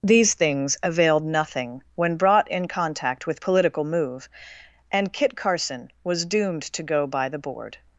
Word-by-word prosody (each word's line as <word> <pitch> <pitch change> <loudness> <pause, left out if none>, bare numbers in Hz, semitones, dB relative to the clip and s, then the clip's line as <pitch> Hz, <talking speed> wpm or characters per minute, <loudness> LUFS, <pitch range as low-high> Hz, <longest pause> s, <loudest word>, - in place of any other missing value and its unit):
These 225 +1 +7
things 140 -2 +1
availed 165 -3 +3
nothing 140 -5 -3
when 170 -1 0
brought 195 +4 +5
in 180 -1 -3
contact 155 -8 -3
with 160 - -5
political 185 -5 +2
move; 150 -5 -4 0.6
and 195 -1 0
Kit 275 +2 0
Carson 165 - -3
was 175 -1 -1
doomed 185 -4 -1
to 165 - -6
go 150 -2 0
by 135 -1 -2
the 150 - -8
board. 140 -2 -11
160 Hz, 160 wpm, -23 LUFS, 145-185 Hz, 0.6 s, These